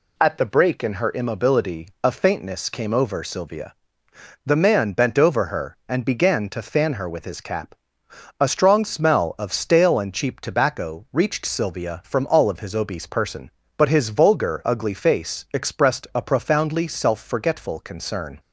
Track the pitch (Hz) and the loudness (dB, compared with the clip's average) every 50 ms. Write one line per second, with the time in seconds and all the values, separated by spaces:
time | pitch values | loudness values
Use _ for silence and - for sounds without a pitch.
0 | _ _ _ _ 160 156 - - 131 104 - 143 175 185 143 - - 110 98 92 | _ _ _ _ 0 0 2 0 -4 2 4 4 4 4 2 -2 -6 -6 -4 -2
1 | 117 104 - 123 123 120 110 92 110 131 139 120 101 98 85 80 82 - _ _ | -4 -4 -2 -2 -4 -4 -4 0 0 2 2 2 0 -2 -8 -8 -12 -16 _ _
2 | - 127 123 - - 190 202 - - 95 92 - - - - - 113 104 110 123 | -2 -2 0 2 2 2 2 0 -6 -10 -10 -8 -8 -10 -8 -6 -4 0 0 0
3 | 135 101 98 87 78 - - 95 85 78 85 78 - - _ _ _ _ _ _ | 0 0 -2 -6 -6 -6 -8 -8 -8 -8 -8 -10 -10 -12 _ _ _ _ _ _
4 | _ _ _ - - - - _ _ 131 147 151 175 208 226 165 113 104 90 - | _ _ _ -20 -20 -20 -20 _ _ 0 2 4 4 4 4 4 2 0 2 2
5 | 123 120 110 139 147 170 139 117 98 85 101 82 71 69 - _ _ - 123 127 | 2 4 6 4 4 4 4 2 -2 0 -2 -6 -6 -6 -10 _ _ -4 -4 -2
6 | 113 131 123 113 160 190 170 113 104 98 - 120 - - - 151 151 160 135 98 | -2 -2 0 2 2 2 2 0 -2 -4 -6 -10 -10 -2 0 0 0 0 -2 -4
7 | 95 87 85 82 - 92 82 - _ - 95 82 78 _ - _ _ _ _ _ | -6 -6 -6 -8 -8 -10 -12 -12 _ -8 -8 -8 -8 _ -20 _ _ _ _ _
8 | _ _ - - - - _ _ - 131 - - 185 190 202 220 214 - - - | _ _ -20 -20 -20 -20 _ _ 0 0 2 4 6 6 6 4 2 -4 -4 0
9 | 156 160 147 107 85 82 - - 107 92 - - - _ 170 165 180 180 151 110 | 2 2 2 2 0 -2 -4 -8 -8 -6 -6 -8 0 _ 4 6 6 4 4 2
10 | 101 98 92 - - 127 120 - - 117 95 120 127 151 - - 90 80 80 82 | 0 -2 -4 -4 -4 -4 -6 -6 -12 -4 0 0 0 0 0 -4 -8 -8 -8 -12
11 | 107 _ - 143 196 214 - - - - - - 113 95 82 90 87 85 82 82 | -14 _ -2 -2 -2 0 -2 -8 -8 -6 -4 -2 -4 -4 -4 -6 -8 -8 -8 -10
12 | _ - - 135 135 - 160 160 131 107 90 - 110 95 95 110 107 - 92 82 | _ -2 -2 -2 0 4 4 4 4 4 0 -4 -8 -6 -4 -4 -4 -4 -6 -10
13 | - - - 117 107 - - 78 65 - _ _ _ _ _ - 151 123 156 151 | -10 -6 -2 -2 -2 -2 -6 -12 -14 -14 _ _ _ _ _ 0 2 4 4 2
14 | 123 107 107 123 156 196 214 139 110 87 80 78 - 117 123 110 110 107 98 - | 2 0 4 6 6 6 6 2 0 -4 -4 -2 -2 -2 -2 0 -2 -4 -4 0
15 | - 165 139 87 80 - - - - _ - 131 - - - - 147 131 123 - | 2 2 2 2 -2 -8 -12 -12 -10 _ -6 -6 -6 -6 0 2 2 2 2 0
16 | - - _ 120 - - 143 120 - - 151 151 156 156 156 165 170 160 - - | -12 -6 _ -6 -2 0 -2 0 2 0 0 2 2 0 -2 -4 -4 -4 -6 0
17 | - 120 110 107 - - - 113 - 165 156 - - 98 82 80 _ - 90 80 | 0 0 0 0 -4 -6 -6 -2 -2 -2 -4 -2 -6 -8 -8 -8 _ -12 -12 -12
18 | - - 110 95 82 71 69 69 _ _ | -8 -6 -6 -6 -6 -8 -12 -16 _ _